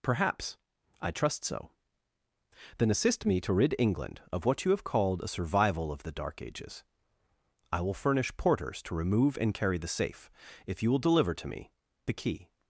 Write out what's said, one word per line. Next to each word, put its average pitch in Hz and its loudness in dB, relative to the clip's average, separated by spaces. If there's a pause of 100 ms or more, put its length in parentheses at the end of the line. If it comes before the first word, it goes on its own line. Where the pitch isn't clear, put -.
"Perhaps; - 0 (420)
I 170 -2
trust - 0
so." - -8 (1040)
"Then 110 4
assist - 2
me 92 4
to - -2
rid 104 4
England 78 0 (100)
of 87 -4
what 131 2
you 185 2
have 196 0
called 95 2
a - -6
survival 85 0
of 71 -8
the 78 -6
dark 71 -8
ages. - -12 (880)
I 87 -2
will 95 -2
furnish 135 0
porters 123 0
to - -6
remove 104 2
and 110 0
carry 95 0
the 85 -6
safe, - -4 (340)
if 92 -6
you 113 2
will 131 4
deliver 139 4
to - -8
me 57 -10 (320)
the - -4
key!" - -6 (180)